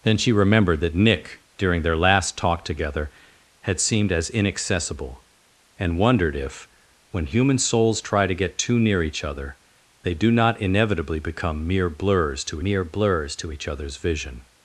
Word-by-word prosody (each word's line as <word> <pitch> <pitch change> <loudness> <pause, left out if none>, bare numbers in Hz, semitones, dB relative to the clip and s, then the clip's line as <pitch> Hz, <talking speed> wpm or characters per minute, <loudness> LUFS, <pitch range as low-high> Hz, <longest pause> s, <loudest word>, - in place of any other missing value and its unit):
Then 110 -1 +3
she 115 +4 +3
remembered 100 -5 +4
that 85 -1 -2
Nick, 105 +1 +2 0.2
during 90 -4 +1
their 80 0 0
last 95 +1 +4
talk 85 -1 -1
together, 75 -1 -5 0.5
had - - -3
seemed 105 -3 +2
as 80 -2 -1
inaccessible, 100 -4 -3 0.5
and 85 0 -2
wondered 105 - +3
if, 70 -1 -9 0.4
when - - -4
human 130 +4 +2
souls 115 -4 +2
try 100 -2 +2
to 95 - -1
get 90 -1 -3
too 120 -1 +1
near 105 -6 +3
each 80 - -5
other, 70 -1 -9 0.5
they 90 - -2
do 110 +7 +2
not 115 0 +3
inevitably 95 -6 0
become 80 0 -5
mere 90 0 0
blurs 90 -4 -1
to - - -7
mere 95 -1 0
blurs 85 -4 -1
to 85 - -8
each 75 - -9
other's 70 -1 -8
vision. 75 -7 -5
95 Hz, 170 wpm, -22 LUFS, 80-105 Hz, 0.5 s, remembered